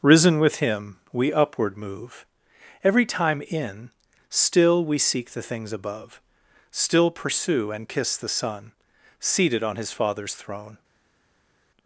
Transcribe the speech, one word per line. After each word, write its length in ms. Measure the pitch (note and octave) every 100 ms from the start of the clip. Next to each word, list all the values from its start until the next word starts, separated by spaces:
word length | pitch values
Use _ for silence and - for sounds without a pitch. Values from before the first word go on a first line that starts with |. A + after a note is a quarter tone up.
Risen 360 | C#3+ D#3+ F3 D#3
with 180 | D#3 -
Him, 400 | C3+ G#2 G#2 G2 _
we 200 | B2 C3+
upward 440 | D#3+ D3 - G#2 G2
move; 500 | G#2 G2 A#2+ - _ _ _ _ - -
every 200 | G3 A3+
time 380 | A#3 - E3 D3
in 480 | D3 D#3+ A#2+ G2 B2 _ _ _ _
Still 560 | - - F3 E3+ F3 D#3+
we 120 | D3
seek 340 | - C3 A#2
the 100 | A#2+
things 300 | - A#2 G#2+
above, 500 | G#2 G2+ G#2+ A2 - _ _ _ _ _
Still 380 | - - E3 E3+
pursue 640 | - C#3 - - C#3+ G#2
and 160 | G#2+ A2
kiss 280 | D3 A#2+ -
the 120 | A2+
Son, 440 | - A#2+ G#2 A2 _ _ _ _ _
Seated 420 | - - F3 A2+
on 140 | A2 G2+
His 160 | G#2+
Father's 420 | - G#2+ G#2 G2+
throne. 440 | - - G2+ G#2+ G#2+ _ _ _ _ _ _ _ _ _ _